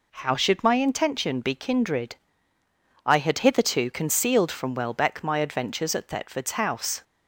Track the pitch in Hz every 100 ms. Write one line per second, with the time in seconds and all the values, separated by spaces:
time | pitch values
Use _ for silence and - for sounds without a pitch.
0 | _ - 135 131 - 190 226 247 277 262
1 | 320 277 160 131 135 135 - 254 226 139
2 | 117 - _ _ _ _ _ _ _ _
3 | 127 151 147 151 262 269 - - 123 -
4 | 160 - 240 254 165 - 131 127 120 120
5 | 151 - 156 151 151 - 123 - 160 -
6 | - - - 131 131 - 202 123 - -
7 | _ _